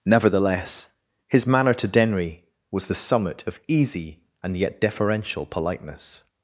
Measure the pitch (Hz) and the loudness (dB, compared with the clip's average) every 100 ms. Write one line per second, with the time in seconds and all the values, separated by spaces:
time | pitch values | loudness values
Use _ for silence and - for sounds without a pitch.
0 | 98 113 110 95 98 92 - - - _ | 4 4 6 4 0 -2 -2 -4 -6 _
1 | _ _ _ 131 127 131 131 120 104 117 | _ _ _ 2 4 4 2 0 2 2
2 | 113 98 85 80 _ _ _ 98 - 95 | 2 0 -4 -10 _ _ _ -6 -2 0
3 | - 120 92 - - - - 156 139 87 | 2 2 0 -4 -8 -10 -2 0 2 -2
4 | 80 - _ _ 92 90 95 - 107 - | -8 -16 _ _ -6 -2 -4 0 -2 0
5 | 104 107 104 - 71 90 82 90 76 71 | -2 -2 -4 -8 -6 -4 -4 -6 -10 -8
6 | - - _ _ | -8 -8 _ _